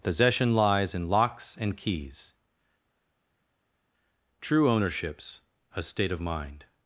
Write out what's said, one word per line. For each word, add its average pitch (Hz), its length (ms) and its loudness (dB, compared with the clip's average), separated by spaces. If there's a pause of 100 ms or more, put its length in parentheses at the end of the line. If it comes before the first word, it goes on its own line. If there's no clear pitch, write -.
Possession 117 520 2
lies 101 400 2
in 87 140 -4
locks 110 500 0
and 101 180 -2
keys; 73 560 -8 (2000)
True 151 300 4
ownership's 92 720 -2 (340)
a 95 60 -4
state 95 300 -4
of 85 100 -4
mind. 76 460 -8 (180)